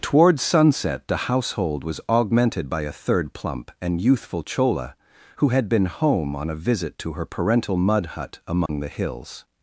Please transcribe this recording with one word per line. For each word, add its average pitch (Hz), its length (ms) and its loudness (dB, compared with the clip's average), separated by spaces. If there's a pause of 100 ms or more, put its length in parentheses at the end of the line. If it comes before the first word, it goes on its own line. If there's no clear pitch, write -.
Toward 160 380 6
sunset 139 680 2
the - 220 -2
household 90 540 -2
was 80 260 -4
augmented 113 580 2
by 78 140 -4
a 73 100 -4
third 85 420 -2
plump 67 460 -8
and 87 220 -2
youthful 113 400 0
chola 80 540 -2 (420)
who 143 120 2
had 117 200 0
been 101 180 4
home 85 500 0
on 76 120 -4
a 80 60 -4
visit 87 440 -2
to 80 140 -6
her 80 140 -6
parental 101 500 0
mud 95 300 2
hut - 400 -10
among 80 340 -2
the 73 80 -6
hills. 67 560 -8 (180)